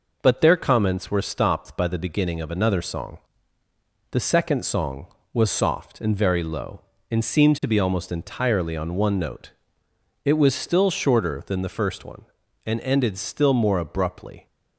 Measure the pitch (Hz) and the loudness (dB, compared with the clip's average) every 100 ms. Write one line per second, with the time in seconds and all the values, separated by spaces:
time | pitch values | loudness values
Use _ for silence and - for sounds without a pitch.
0 | _ _ 131 120 156 175 - 123 101 92 | _ _ 2 6 4 4 4 4 4 0
1 | - 101 - - 104 80 - - 90 85 | -2 -2 -2 0 0 0 -4 -4 -2 -2
2 | 87 101 90 82 78 85 110 95 - 76 | -4 -2 -2 -2 -4 0 0 0 -4 -8
3 | 53 - _ _ _ _ _ _ _ _ | -8 -12 _ _ _ _ _ _ _ _
4 | _ 131 - 175 - 135 - 98 76 67 | _ -4 2 0 2 -2 0 -2 -2 -6
5 | - _ _ 120 113 - 92 - - - | -14 _ _ 0 0 2 -2 -2 -12 -6
6 | 110 101 101 87 80 78 50 - _ _ | -2 0 2 2 -2 -6 -8 -14 _ _
7 | _ 113 - - 147 147 120 107 92 92 | _ -4 0 4 4 4 2 2 2 -2
8 | - 85 - - 127 101 82 80 80 90 | -2 -8 -8 -4 0 0 0 -4 -4 -2
9 | 104 98 76 58 - _ _ _ _ _ | 0 0 -2 -8 -18 _ _ _ _ _
10 | _ _ - 156 143 - - 175 196 - | _ _ -2 4 2 2 -2 0 0 0
11 | 143 120 87 71 - 92 92 - 98 - | 2 2 0 -6 -4 -4 -4 -2 -4 -4
12 | - - - _ _ _ - 113 131 139 | -14 -16 -20 _ _ _ -6 -4 0 0
13 | 120 92 - - 143 127 107 95 80 95 | 0 -4 -12 0 2 4 2 0 -2 -2
14 | 90 - 52 50 _ _ _ | -2 -4 -16 -18 _ _ _